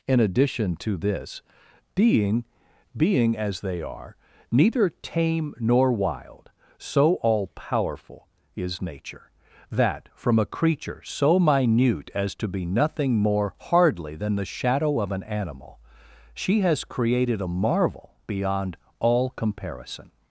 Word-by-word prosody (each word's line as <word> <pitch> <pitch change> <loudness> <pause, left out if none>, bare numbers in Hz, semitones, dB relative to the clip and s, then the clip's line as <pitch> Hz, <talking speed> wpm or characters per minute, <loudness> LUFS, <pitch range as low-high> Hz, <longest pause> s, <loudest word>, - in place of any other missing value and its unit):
In 130 -2 +4
addition 110 -3 +2
to 105 -4 -3
this, 100 +2 -4 0.5
being 120 - +3 0.5
being 125 - +3
as 100 -4 -3
they 90 -4 -4
are, - - -10 0.3
neither 190 - +4
tame 165 -2 -1
nor 125 +3 +4
wild, 95 - -4 0.3
so 155 +5 +3
all 110 -4 +1
powerful - - -5 0.3
is 90 -1 -5
Nature, 85 -7 -10 0.4
that, - - 0
from 120 -2 +1
a 110 - +3
creature 165 +5 -2
so 160 +6 +3
minute 130 -7 +3
as 100 -1 -2
to 110 - -4
be 95 -1 -4
nothing 130 - +1
more 105 -2 +1
hardly 145 - +2
than 105 +4 -2
the 100 - -2
shadow 130 - 0
of 100 -2 -2
an 95 0 -4
animal, 95 -11 -7 0.5
she 190 - +1
has 170 -8 +2
created 120 -1 0
a 95 - -3
marvel 90 +5 -1
beyond 95 -2 -2 0.2
all 120 +2 +3
comparison. 100 - -7
110 Hz, 130 wpm, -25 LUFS, 95-140 Hz, 0.5 s, In